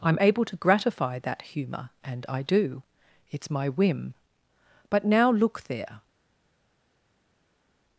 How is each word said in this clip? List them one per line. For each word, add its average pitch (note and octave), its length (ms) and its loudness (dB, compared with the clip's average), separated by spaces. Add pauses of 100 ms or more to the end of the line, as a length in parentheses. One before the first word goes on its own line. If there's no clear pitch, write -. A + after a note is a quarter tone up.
"I'm D#3+ 140 2
able G#3 280 2
to - 100 -10
gratify F3 640 0
that - 220 -8
humour B2+ 480 -8 (160)
and B2 240 -8
I C3+ 120 -4
do. C#3 420 0 (480)
It's - 200 -10
my C#3 160 -2
whim. C3 480 0 (760)
But G#3 140 2
now A3+ 280 4
look A3 320 0
there." G#2+ 380 -10 (2000)